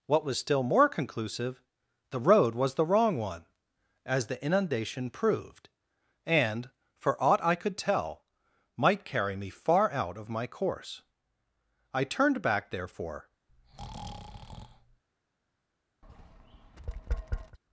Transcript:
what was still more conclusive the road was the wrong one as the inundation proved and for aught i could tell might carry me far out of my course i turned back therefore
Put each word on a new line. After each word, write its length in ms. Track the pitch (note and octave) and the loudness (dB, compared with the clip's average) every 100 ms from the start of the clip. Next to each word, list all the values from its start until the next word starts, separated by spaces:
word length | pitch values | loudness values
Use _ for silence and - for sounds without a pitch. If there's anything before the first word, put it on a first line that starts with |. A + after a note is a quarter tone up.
what 200 | - D#3 | 2 2
was 140 | D3+ A#2 | 2 -4
still 240 | - C#3 | 0 0
more 260 | B2 G3 C#4+ | 4 4 4
conclusive 720 | - C3+ - A2 - B2 C3 _ _ _ _ _ | 2 -4 -4 -6 -4 -6 -6 _ _ _ _ _
the 100 | C3 | 0
road 360 | B2+ G#3 A#2+ | 6 6 6
was 200 | A2+ C3 | 2 0
the 100 | - | 0
wrong 320 | D#3+ G3+ A3+ C#3+ | 2 4 2 0
one 280 | G#2 E2+ - _ _ _ _ _ | -4 -6 -14 _ _ _ _ _
as 220 | B2 C3 - | -2 -2 -2
the 160 | B2 | -4
inundation 680 | C#3+ F#3+ F#3 A#2+ A2 - B2+ | 0 0 0 -2 -4 -6 -8
proved 600 | - A3 E3+ - - - _ _ _ _ _ | 0 0 0 -4 -20 -20 _ _ _ _ _
and 440 | - E3 A2+ A2+ B2 _ _ | 0 2 2 -2 -8 _ _
for 260 | _ C#3 - | _ -2 2
aught 220 | C3 G3+ | 4 4
i 120 | E3+ | 2
could 220 | E3+ G#3 F#3 | 0 -2 -4
tell 480 | - F#3 D#2+ D2+ _ _ _ _ _ | 0 0 -2 -10 _ _ _ _ _
might 300 | - D3 G3+ | 2 2 2
carry 300 | - C3 G2+ | -2 -2 -2
me 140 | G2 G2 | -4 -10
far 420 | - - F3+ G#3 | -4 4 4 4
out 260 | C3+ F2+ F#2+ | 0 -4 -6
of 120 | G#2+ | -6
my 180 | A2+ B2 | -6 -6
course 560 | - F#3 - - - _ _ _ _ _ _ _ _ _ | -4 -4 -4 -10 -16 _ _ _ _ _ _ _ _ _
i 120 | C3 | -4
turned 380 | C3+ - C#4+ A#3 | -2 2 2 4
back 300 | C3+ G#2 - | 2 0 -2
therefore 560 | F#2+ F2+ - E2 D2 - _ _ _ _ - G1+ G1+ G1+ G1+ G1+ G1+ G1+ G1+ - - _ _ _ _ _ _ _ _ _ _ _ _ - - - - - - - - - - - - - - - - _ | -8 -8 -8 -8 -8 -14 _ _ _ _ -18 -14 -12 -12 -12 -16 -18 -18 -18 -18 -20 _ _ _ _ _ _ _ _ _ _ _ _ -20 -20 -20 -20 -20 -20 -20 -14 -12 -12 -4 -4 -2 -6 -6 -20 _